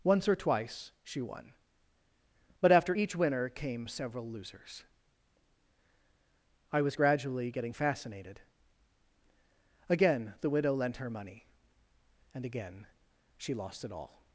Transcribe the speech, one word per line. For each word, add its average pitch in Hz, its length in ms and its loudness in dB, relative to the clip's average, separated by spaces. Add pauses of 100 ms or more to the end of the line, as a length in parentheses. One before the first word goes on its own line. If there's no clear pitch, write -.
Once 190 240 4
or 202 80 6
twice 117 560 -2 (120)
she - 180 -8
won, - 320 -10 (1040)
but 180 120 8
after 175 240 8
each 208 220 0
winner 135 340 2
came 120 380 -6
several 117 420 -8
losers. - 560 -14 (1900)
I 147 100 2
was 143 140 0
gradually 131 580 2
getting 120 240 -6
fascinated. 107 680 -6 (1500)
Again 156 540 2
the 151 80 0
widow 147 240 2
lent 127 240 -2
her 127 120 -8
money, 101 360 -10 (880)
and 127 100 -8
again 101 440 -8 (500)
she - 160 -6
lost 95 300 -8
it 107 80 -10
all. - 300 -12 (120)